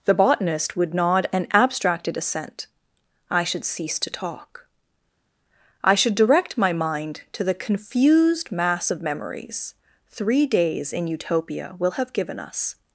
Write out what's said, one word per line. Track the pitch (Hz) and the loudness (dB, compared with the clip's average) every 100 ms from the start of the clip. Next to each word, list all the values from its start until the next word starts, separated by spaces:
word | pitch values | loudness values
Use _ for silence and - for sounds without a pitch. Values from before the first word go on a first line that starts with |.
The | - | 2
botanist | 185 208 285 175 156 - | 4 4 4 0 -2 -4
would | - 175 | -2 -2
nod | 175 175 185 185 | 0 2 2 0
an | 190 - | -2 2
abstracted | 202 254 - 185 170 - - | 4 4 2 -2 0 -4 -6
assent. | - - - - - _ _ _ _ _ _ | -6 -6 -8 -14 -18 _ _ _ _ _ _
I | 175 | -2
should | 170 170 | -2 -6
cease | - - 156 - | -6 -8 -6 -4
to | - | -6
talk. | - 180 139 - - _ _ _ _ _ _ _ _ _ _ _ _ | -6 -8 -8 -16 -20 _ _ _ _ _ _ _ _ _ _ _ _
I | 185 | 2
should | 196 240 | 4 2
direct | 202 220 311 370 - | 4 4 4 2 -2
my | 190 | 0
mind | 170 160 151 156 151 - | 0 -2 -2 -6 -10 -16
to | - | -4
the | 185 | -2
confused | 180 - 202 - 247 277 320 330 330 - | -2 -2 -2 -2 2 6 6 4 0 -4
mass | 170 175 175 - | -2 0 0 -2
of | 170 | -4
memories | 156 147 107 - - - - _ _ _ _ | -4 -4 -6 -10 -10 -12 -12 _ _ _ _
three | - 208 269 | -4 0 2
days | 285 190 170 156 147 | 4 4 2 0 -4
in | - 165 | -4 -4
Utopia | 160 - 165 165 147 147 180 | -4 0 -2 0 -8 -8 -2
will | 180 | -2
have | 180 254 | 0 -2
given | - 180 - | -2 -4 -6
us. | - - - - _ | -10 -8 -8 -10 _